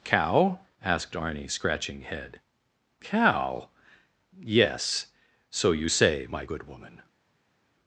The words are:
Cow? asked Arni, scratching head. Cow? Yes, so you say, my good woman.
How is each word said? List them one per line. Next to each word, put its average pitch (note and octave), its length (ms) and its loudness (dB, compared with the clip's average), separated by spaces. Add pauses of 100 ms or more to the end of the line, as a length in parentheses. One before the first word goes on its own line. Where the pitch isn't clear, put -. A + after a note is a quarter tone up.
Cow? A#2+ 560 2 (240)
asked F2 320 -2
Arni, D#2 320 -6
scratching D2 540 -4
head. - 380 -12 (600)
Cow? D2 680 0 (680)
Yes, G#2+ 680 2 (420)
so - 220 2
you D#2+ 180 0
say, D2+ 400 2
my C#2+ 180 -8
good C#2+ 240 -10
woman. C2+ 340 -18 (840)